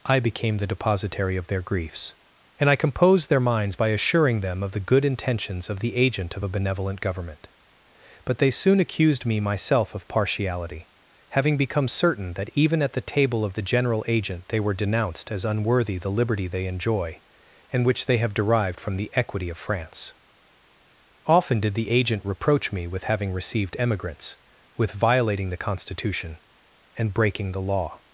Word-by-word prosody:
I 135 0 +4
became 115 -2 -1
the 100 0 -3
depositary 100 -3 -1
of 90 - -6
their 95 0 -3
griefs, 90 -4 -2 0.4
and 145 -1 +5
I - - +7
composed 165 +3 +4
their 140 - +5
minds 110 -6 0
by 110 +5 +1
assuring 120 +3 +3
them 95 -1 -4
of 100 - -4
the 105 - -4
good 130 +8 +3
intentions 115 -9 -2
of 100 -2 -6
the 120 +2 -3
Agent 110 -9 +1
of 100 - -5
a - - -2
benevolent 95 0 -3
government; 90 -5 -7 0.8
but 125 -2 -2
they 135 -1 +5
soon 195 +8 +6
accused 155 -6 +2
me 110 -2 0
myself 105 -1 +2
of - - -10
partiality, 90 -4 -2 0.4
having 145 +2 +2
become 140 0 0
certain 115 - +2
that 100 +5 -6
even 155 +2 +3
at 140 - +1
the - - -6
table 125 -6 +1
of 100 - -5
the 110 - -5
General 115 +2 +1
Agent 95 -6 -2
they 110 - 0
were 105 -1 0
denounced 105 -1 -1
as 100 -2 -1
unworthy 110 -1 0
the 95 +2 -5
liberty 105 -4 -1
they 95 +1 -4
enjoy, 90 -2 -3 0.5
and 125 -1 +1
which 130 0 +2
they 125 -2 +3
have 115 -2 -1
derived 105 -3 +1
from 100 -3 -5
the 105 +2 -5
equity 100 -8 -2
of 85 - -9
France. 90 -6 -2 1.1
"Often 160 - +4
did 105 -1 0
the 115 0 -3
Agent 115 -4 +2
reproach 105 +8 +1
me 90 -3 -5
with 95 +2 -7
having 105 -3 -1
received 95 +1 0
emigrants, 100 -10 -1 0.4
with 110 -4 0
violating 105 -3 +2
the 90 - -6
constitution, 85 -4 -3 0.6
and 110 -4 -2
breaking 100 -3 0
the 95 - -5
law. 95 -4 -3
105 Hz, 175 wpm, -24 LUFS, 95-125 Hz, 1.1 s, I